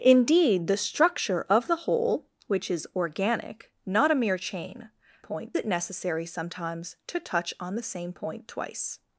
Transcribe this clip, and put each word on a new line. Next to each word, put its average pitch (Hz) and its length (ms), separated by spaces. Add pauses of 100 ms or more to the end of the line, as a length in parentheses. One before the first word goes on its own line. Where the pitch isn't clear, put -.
Indeed 254 600
the 196 120
structure - 720
of 226 180
the 339 160
whole, - 460 (180)
which 185 240
is 165 240
organic, 190 800 (120)
not 226 280
a 269 80
mere 202 160
chain, - 540 (300)
point - 340
it - 100
necessary 175 640
sometimes 170 720 (100)
to 349 120
touch - 400
on 180 140
the 226 80
same 175 320
point - 340
twice. - 520 (180)